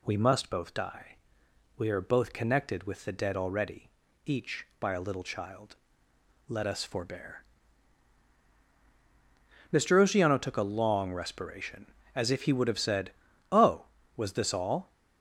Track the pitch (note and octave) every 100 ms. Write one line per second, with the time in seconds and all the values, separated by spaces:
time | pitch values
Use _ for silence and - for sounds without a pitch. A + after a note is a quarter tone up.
0 | - G#2 A#2+ C3+ - F#2 E2+ - F#2 -
1 | - - _ _ _ _ _ - A2 G2
2 | F#2 B2 A#2 - A#2 C#3 - F#2 F#2+ F#2
3 | - F#2 G2+ G2 F#2 G2+ G2+ - - _
4 | _ _ - C3 - - - _ G2+ F2+
5 | F#2 F#2 F2+ - F2+ F#2+ G#2 - _ _
6 | _ _ _ _ - A2+ G#2 F#2+ - G2
7 | F#2 F2 - - _ _ _ _ _ _
8 | _ _ _ _ _ _ _ _ _ _
9 | _ _ _ _ _ - - D#3 - F#3
10 | G3 G#3 E3 C3 C3+ A#2 G2+ G#2+ A2+ G#2
11 | F#2+ F2+ E2+ - F2+ F#2+ - G2+ - -
12 | - C3+ A#2 C3+ - B2+ A#2+ G#2+ - G2
13 | F#2 - _ _ _ G3+ A3 D#2+ - _
14 | _ - G#2 - G#2+ G2 F#2 D3+ - _
15 | _ _